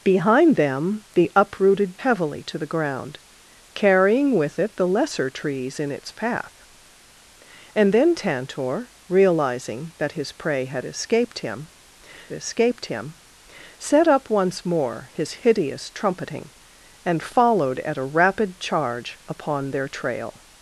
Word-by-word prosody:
Behind 220 - +6
them 160 +8 0
the 175 -2 +4
uprooted 195 -1 +3
heavily 190 - -1
to 165 - -8
the 155 - -6
ground, 145 -6 -4 0.6
carrying 205 +6 +5
with 150 +1 -2
it 205 - -1
the 185 -2 +1
lesser 200 - 0
trees 135 -1 -6
in 145 -1 -3
its - - -10
path 230 +2 -4 1.2
and 205 -2 +5
then 300 +10 +5
Tantor, 145 - -4 0.2
realizing 160 - +2
that 150 -1 -3
his 145 -3 -6
prey 140 -6 -3
had 130 -2 -7
escaped 235 +1 -1
him - - -9 0.6
escaped 240 +1 -1
him, - - -8 0.6
set 310 +3 +4
up 270 -4 +4
once 190 -5 0
more 155 - -3
his 155 -4 -5
hideous 230 -5 0
trumpeting - - -5 0.5
and 170 -3 -1
followed 220 - +3
at 155 -2 -5
a 130 - -3
rapid 180 +7 +2
charge 140 - -4
upon 145 -3 -5
their 135 -1 -3
trail. - - -7
180 Hz, 130 wpm, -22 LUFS, 145-215 Hz, 1.2 s, Behind